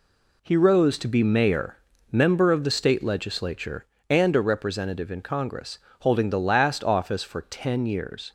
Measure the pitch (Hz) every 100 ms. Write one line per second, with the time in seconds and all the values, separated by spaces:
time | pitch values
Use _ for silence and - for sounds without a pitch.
0 | _ _ _ _ - 170 185 190 156 -
1 | 123 117 107 110 113 82 50 - _ _
2 | _ 113 156 180 180 160 143 - 135 131
3 | 107 98 101 - 90 78 - 73 _ _
4 | _ 156 185 143 107 107 104 98 95 92
5 | 90 92 - 143 127 - - - _ _
6 | 127 117 107 98 92 117 143 143 - 101
7 | - 98 - 85 - - 135 123 117 98
8 | - - -